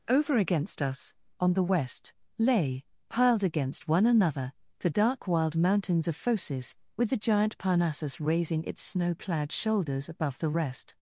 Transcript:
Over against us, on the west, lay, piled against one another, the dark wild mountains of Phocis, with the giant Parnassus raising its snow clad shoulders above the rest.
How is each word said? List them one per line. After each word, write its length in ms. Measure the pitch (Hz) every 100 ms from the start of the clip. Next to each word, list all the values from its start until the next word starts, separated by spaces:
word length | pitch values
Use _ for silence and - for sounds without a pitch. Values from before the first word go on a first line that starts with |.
| -
Over 300 | 269 302 247
against 440 | 180 165 - -
us, 320 | 139 135 - - - -
on 140 | 180
the 100 | 180
west, 500 | 180 180 131 - - _ - -
lay, 480 | 226 233 139 131 _ _ _
piled 340 | 226 247 226
against 440 | 185 160 131 143 -
one 180 | 165
another, 480 | 226 233 175 139 131 - - _
the 100 | 170
dark 400 | 208 220 262 -
wild 280 | 170 160 160
mountains 520 | 175 202 - 170 160
of 80 | 147
Phocis, 600 | - 226 - 135 131 - - -
with 140 | 233
the 80 | 240
giant 400 | - 208 214 -
Parnassus 600 | 190 175 170 147 147 -
raising 440 | 151 165 165 156
its 180 | - -
snow 320 | - 180 175
clad 380 | 170 - 160 147
shoulders 580 | - 220 214 147 135 143
above 280 | 160 147 -
the 100 | 160
rest. 460 | 160 147 127 - - _